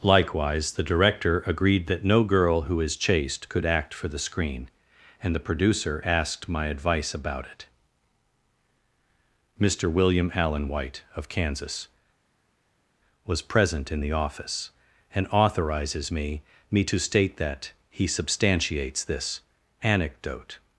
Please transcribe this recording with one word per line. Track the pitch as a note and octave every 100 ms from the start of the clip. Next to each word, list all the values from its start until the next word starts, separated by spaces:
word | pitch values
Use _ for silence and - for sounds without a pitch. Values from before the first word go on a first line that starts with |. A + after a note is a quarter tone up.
Likewise, | G2+ F#2+ E2+ E2 D2 D#2 D2+
the | - D#2+
director | E2+ G2+ - E2+ F2
agreed | - E2 F#2+ G2
that | E2+ F2
no | F#2+ A2
girl | G#2+ F#2+ F2 E2
who | D2+ E2+
is | D#2
chaste | - - E2+ C2+ - -
could | F2 D#2+
act | E2 D2+
for | - E2+
the | D2
screen, | - - D#2 B1+ B1+ _ _ _ - _
and | F#2
the | E2 -
producer | E2 G2+ G2+ E2 D2+ F2
asked | E2+ D#2 - -
my | D#2+ D#2
advice | C#2+ E2 D#2+ D2
about | - C#2+ C2+ -
it. | - - _ _ _ _ _ _ _ _ _ _ _ _ _ _ _ _ _ _ -
Mister | G2+ - F2+
William | E2 F#2 F2+ F2
Allen | F#2 E2 D2 C#2+
White, | D2 C2+ - _ -
of | D2
Kansas, | - D#2+ C#2 - - - _ _ _ _ _ _ _ _ _ _ _ _ _ -
was | E2+
present | - A2+ F#2 E2 C#2+
in | D#2
the | D2
office, | D#2 D2+ - - - - _ _ _ _
and | G2 F#2+
authorizes | G#2 G#2+ - D#2 D2+ D2 D2+ D2
me | D#2+ D2 D2 _ _ _
me | G#2
to | G2 F#2+
state | - G#2+ G2 -
that | D2 C#2 - _ _
he | - F#2
substantiates | - D#2+ - G#2 F2+ - D2+ C2 -
this | - C#2+ - - _ _ _ _
anecdote. | A2+ G#2 D2+ - D2+ B1 - - _